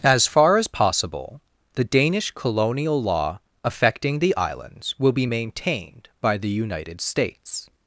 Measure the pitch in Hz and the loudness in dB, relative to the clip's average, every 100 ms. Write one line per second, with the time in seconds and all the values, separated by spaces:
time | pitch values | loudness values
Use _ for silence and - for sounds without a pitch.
0 | 139 127 - 151 156 208 226 - 101 - | 6 4 4 4 6 4 0 0 2 2
1 | 87 76 - 143 _ _ _ - 120 135 | -4 -8 -10 -16 _ _ _ -4 2 2
2 | 151 196 - - 127 107 110 131 156 147 | 2 0 -4 -6 -2 0 0 -2 -2 -2
3 | 107 82 76 90 _ _ 123 - 117 - | 0 0 -2 -6 _ _ -6 2 2 2
4 | 139 147 175 92 85 65 60 - - - | -4 0 0 0 -2 -4 -12 -12 -12 0
5 | 131 127 127 117 113 - 190 127 78 120 | 2 2 0 -2 -4 -6 -4 -4 -8 -20
6 | - _ 113 104 107 104 110 82 82 85 | -20 _ -2 0 0 -2 -2 -4 -8 -8
7 | - - 110 _ - - - _ | -4 -2 -2 _ -10 -10 -12 _